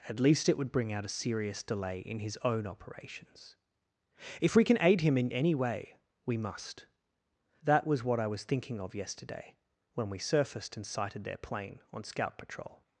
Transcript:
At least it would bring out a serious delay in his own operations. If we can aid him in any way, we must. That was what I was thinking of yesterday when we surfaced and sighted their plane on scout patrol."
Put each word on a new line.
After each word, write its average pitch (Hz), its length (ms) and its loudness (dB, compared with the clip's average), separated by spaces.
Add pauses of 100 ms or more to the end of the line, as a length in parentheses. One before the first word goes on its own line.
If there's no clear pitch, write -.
At 110 100 -4
least 143 300 6
it 120 80 4
would 131 140 -4
bring 117 200 0
out 104 140 -4
a 101 40 -8
serious 110 540 -2
delay 95 360 -4
in 113 200 -6
his 107 240 -6
own 113 220 0
operations. - 880 -14 (840)
If - 160 2
we 226 80 10
can 233 180 6
aid 175 200 6
him 151 160 6
in 123 140 2
any 151 240 2
way, 123 420 -4 (280)
we 120 120 0
must. - 480 -8 (800)
That 147 220 6
was 143 180 2
what 120 160 2
I 110 80 0
was 107 160 -4
thinking 123 360 -2
of 92 160 -8
yesterday - 600 -10 (380)
when 110 160 -2
we 98 100 -6
surfaced - 560 0
and 104 100 -8
sighted 104 380 -6
their - 140 -6
plane - 420 -10 (140)
on 110 100 -10
scout - 340 -6
patrol." - 440 -14 (180)